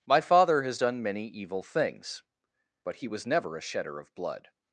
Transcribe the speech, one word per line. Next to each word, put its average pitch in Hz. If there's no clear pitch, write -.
My 147
father 170
has 127
done 123
many 107
evil 95
things, -
but -
he 127
was 107
never 123
a 78
shedder 78
of -
blood. 85